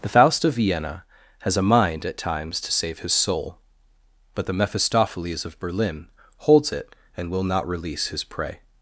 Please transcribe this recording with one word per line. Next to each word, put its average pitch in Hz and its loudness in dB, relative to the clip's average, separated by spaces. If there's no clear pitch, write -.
The - -6
Faust 135 6
of 156 2
Vienna 87 -2
has 98 -2
a 98 2
mind 98 4
at 90 -6
times 80 -6
to - -10
save - -4
his 87 -6
soul, - -2
but - -4
the 95 -4
Mephistopheles 95 0
of 82 -12
Berlin 87 -4
holds 151 6
it - -10
and 87 -6
will 95 0
not 92 0
release 85 -6
his - -8
prey. - -8